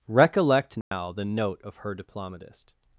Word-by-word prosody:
Recollect 135 - +4
now 95 -5 -7
the 100 +3 -7
note 105 -2 -3
of 100 0 -16
her 105 -1 -8
diplomatist. 95 -2 -14
105 Hz, 140 wpm, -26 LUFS, 95-130 Hz, -, Recollect